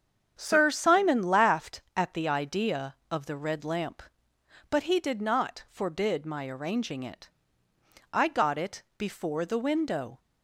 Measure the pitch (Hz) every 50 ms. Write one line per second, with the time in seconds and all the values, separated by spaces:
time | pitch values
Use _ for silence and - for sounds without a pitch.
0 | _ _ _ _ _ _ _ - - - 320 302 302 302 277 - - 339 339 392
1 | 403 370 269 233 190 175 185 202 226 214 165 160 - - - - _ _ _ 190
2 | 180 - - 170 160 156 147 143 147 143 - 190 220 220 170 139 135 135 - _
3 | _ _ 165 160 143 - 151 139 147 156 156 151 147 151 165 175 165 139 - -
4 | - - _ _ _ _ _ _ _ _ - - _ _ - 294 - 320 370 359
5 | - 285 262 202 214 214 226 262 226 - - - - _ _ - 208 175 160 185
6 | 196 214 185 143 147 156 156 147 139 131 131 131 147 165 208 247 226 - 151 131
7 | 131 117 - _ - _ _ _ _ _ _ _ _ _ _ _ _ _ _ -
8 | _ _ - 202 277 330 - 254 185 147 143 151 170 202 - - _ _ _ _
9 | 208 190 - - - 165 147 156 170 170 226 233 226 277 302 320 320 277 185 147
10 | 127 110 127 _ _ _ _ _